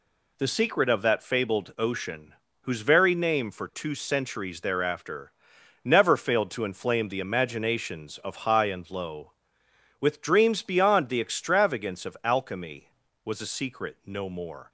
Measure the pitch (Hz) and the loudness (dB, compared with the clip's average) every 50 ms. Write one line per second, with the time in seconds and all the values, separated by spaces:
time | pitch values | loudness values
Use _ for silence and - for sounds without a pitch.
0 | _ _ _ _ _ _ _ _ 135 131 - - 226 220 - 160 135 123 117 101 | _ _ _ _ _ _ _ _ -4 -2 0 0 -2 0 2 0 2 2 2 4
1 | 101 113 107 - - - 131 127 127 110 113 104 90 - - - 113 120 120 110 | 4 2 2 2 0 -2 0 0 2 2 0 -2 -2 -6 -6 -2 -2 -2 -2 -4
2 | - 95 80 78 78 78 - _ _ _ _ _ _ 127 123 110 107 127 151 175 | -6 -8 -10 -10 -14 -20 -20 _ _ _ _ _ _ -6 -6 -2 4 6 6 6
3 | 190 185 180 170 170 165 160 139 120 104 - - 101 90 _ - - 151 143 - | 6 4 2 0 0 0 0 0 -2 -4 -6 -8 -10 -10 _ -8 -6 -6 -6 -6
4 | - - 143 139 131 - - 113 98 92 87 82 - 101 95 92 90 90 87 85 | -4 -2 -2 -2 -2 -4 -8 -8 -8 -8 -8 -6 -4 -2 -2 0 -2 -2 -4 -6
5 | _ - 80 71 67 - _ _ _ _ _ - - _ _ _ _ 123 151 185 | _ -12 -12 -12 -12 -18 _ _ _ _ _ -20 -20 _ _ _ _ 6 6 6
6 | 202 180 151 120 - - 120 110 104 90 - - 110 101 92 - - 123 120 117 | 8 6 4 2 2 2 2 2 2 0 -4 -4 -4 -4 -4 -4 -2 0 0 0
7 | 110 98 95 95 92 95 110 123 127 120 117 113 110 113 117 117 - - 92 80 | 0 -2 -4 -6 -4 -2 0 0 0 0 -2 -4 -2 -2 -2 -2 -4 -8 -10 -10
8 | 76 71 - - - 98 - - - 113 110 110 107 104 92 90 85 - 95 92 | -12 -14 -16 -10 -10 -10 -10 -6 0 4 4 4 4 2 -2 -6 -10 -8 -8 -6
9 | 87 82 78 76 71 _ _ _ _ _ _ _ _ _ _ _ _ _ _ _ | -6 -6 -8 -12 -14 _ _ _ _ _ _ _ _ _ _ _ _ _ _ _
10 | 139 147 - _ - - 165 208 226 226 220 180 - - 185 175 190 208 208 190 | -2 -2 -2 _ -2 2 4 6 6 4 2 0 -4 -2 2 4 4 6 4 4
11 | 143 120 127 120 113 - - - - - 175 196 208 185 143 107 95 98 90 - | 2 2 -2 -2 -2 -2 -6 -8 -2 2 4 4 4 4 2 -2 -4 -6 -6 -6
12 | - 92 - - - 117 123 131 127 - 110 90 87 80 73 69 _ _ _ _ | -10 -10 -10 -4 0 2 2 2 0 -4 -8 -8 -8 -10 -12 -16 _ _ _ _
13 | _ _ _ _ _ 110 110 - 110 - - - 139 123 _ - 101 78 - _ | _ _ _ _ _ -8 -6 -6 -6 -10 -6 -6 -6 -6 _ -8 -10 -10 -10 _
14 | _ 92 95 101 98 95 90 87 87 82 76 69 - - | _ -10 -8 -8 -6 -6 -6 -8 -8 -8 -10 -14 -16 -18